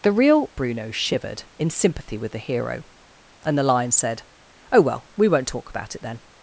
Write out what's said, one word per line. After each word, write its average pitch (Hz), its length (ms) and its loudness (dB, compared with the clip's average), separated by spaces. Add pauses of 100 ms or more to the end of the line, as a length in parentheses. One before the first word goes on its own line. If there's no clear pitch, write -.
The 208 80 4
real 277 440 4
Bruno 117 360 -4
shivered, - 520 -4 (160)
in 160 100 0
sympathy - 480 -2
with 110 140 -6
the 113 80 -10
hero." 120 440 -4 (600)
And 147 140 0
the 139 60 2
Lion 123 280 2
said' 117 320 -2 (480)
Oh, 240 100 8
well, 123 240 0 (120)
we 214 120 4
won't 139 200 2
talk - 220 -8
about 107 240 -10
it, - 80 -12
then 113 180 -10 (220)